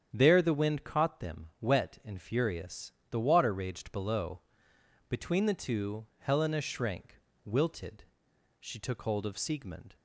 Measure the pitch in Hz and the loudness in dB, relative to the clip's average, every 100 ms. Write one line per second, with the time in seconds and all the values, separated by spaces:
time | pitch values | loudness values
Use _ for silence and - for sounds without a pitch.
0 | _ 110 139 180 165 147 151 151 - 151 | _ 6 8 8 6 2 2 0 -2 0
1 | 160 - 87 82 82 _ 113 135 87 - | 0 -2 -10 -10 -14 _ 2 2 2 -10
2 | - 95 - 113 117 85 90 - - _ | -12 -12 -4 0 0 -2 -8 -12 -14 _
3 | _ 117 120 170 127 95 92 90 - 101 | _ -2 4 6 4 0 -4 -6 -8 -6
4 | 98 113 85 90 _ _ _ _ _ _ | -2 -2 -2 -8 _ _ _ _ _ _
5 | _ 123 - 180 214 190 - 110 101 107 | _ -8 0 0 2 -2 -2 -2 -2 -6
6 | 107 _ - 143 156 156 - - 117 90 | -12 _ 0 0 2 -2 -4 -4 -4 -4
7 | - - _ _ 107 117 160 - 87 107 | -12 -20 _ _ -2 0 0 -2 -12 -14
8 | - _ _ _ _ _ - 107 - 120 | -20 _ _ _ _ _ -14 -8 -6 -4
9 | - 104 101 98 - 147 101 85 92 - | -2 -2 -2 -6 -6 -6 -6 -12 -14 -20